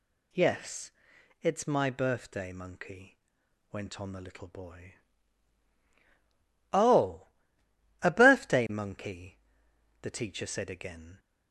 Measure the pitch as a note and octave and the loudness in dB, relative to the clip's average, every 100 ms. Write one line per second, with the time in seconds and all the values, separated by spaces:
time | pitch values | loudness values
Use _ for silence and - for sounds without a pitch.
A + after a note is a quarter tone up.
0 | _ _ _ - D#3+ F2+ - - - _ | _ _ _ 2 2 2 -10 -14 -14 _
1 | _ - _ _ E3+ D3 - C#3+ C3+ C3 | _ -20 _ _ -2 -2 -2 0 0 0
2 | C3 A#2+ - G#2 F#2 F2+ F#2 F#2 - F#2+ | -2 -2 -6 -10 -8 -10 -12 -14 -14 -16
3 | F#2+ _ _ _ _ _ _ G#2 G2+ - | -18 _ _ _ _ _ _ -10 -10 -10
4 | G2 F#2+ F#2 - F#2 - F2+ E2+ F#2 - | -10 -10 -12 -14 -16 -14 -16 -18 -20 -20
5 | _ _ _ _ _ _ _ _ _ _ | _ _ _ _ _ _ _ _ _ _
6 | _ _ _ _ _ _ _ F#3 A#3 G3+ | _ _ _ _ _ _ _ 4 6 6
7 | G2 E2 - _ _ _ _ _ _ _ | 4 -4 -20 _ _ _ _ _ _ _
8 | F3 E3 B3+ C4 - C3+ A#2 G#2 G2+ F#2+ | 0 8 8 8 4 0 0 -4 -6 -8
9 | G#2+ F2 F2+ _ _ _ _ _ _ _ | -12 -12 -16 _ _ _ _ _ _ _
10 | A#2 - A2+ - G#2 - F#2 F#2 F#2 E2+ | -12 -8 -8 -6 -8 -6 -8 -10 -12 -14
11 | E2 F#2+ _ _ _ | -18 -20 _ _ _